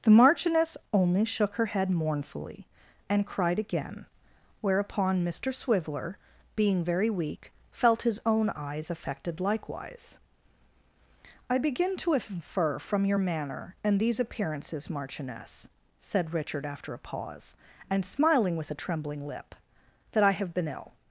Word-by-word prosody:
The 220 - +8
Marchioness 325 +7 +8
only 190 0 +4
shook 210 -3 0
her 230 -1 +2
head 190 -3 0
mournfully, 150 - -3 0.4
and 205 0 +2
cried 175 0 +1
again; 215 - -4 0.5
whereupon 190 -2 +1
Mister 175 +10 -2
Swiveller 185 - -1 0.4
(being 200 -5 +3
very 180 +6 +2
weak) 170 -7 -5 0.2
felt 230 -2 +4
his 230 -3 +1
own 220 -1 +3
eyes 150 +1 -5
affected 160 +1 -6
likewise. 215 - -4 1.3
'I 250 - +4
begin 330 +8 +1
to 335 -4 +1
infer, 175 - -1
from 200 -1 0
your 200 0 +3
manner, 170 -2 -2
and 205 -1 +3
these 230 +2 +2
appearances, 155 - -4
Marchioness,' 135 -4 -7 0.3
said 170 -4 -1
Richard 150 -2 -3
after 145 -1 -8
a - - -12
pause, - - -9 0.3
and 195 -1 +1
smiling 260 - +4
with 155 -2 -5
a 150 - -4
trembling 150 -4 -4
lip, - - -9 0.6
'that 215 -2 +4
I 200 - +7
have 190 -3 -3
been 175 -3 -1
ill. 135 - -9
190 Hz, 140 wpm, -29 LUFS, 160-220 Hz, 1.3 s, The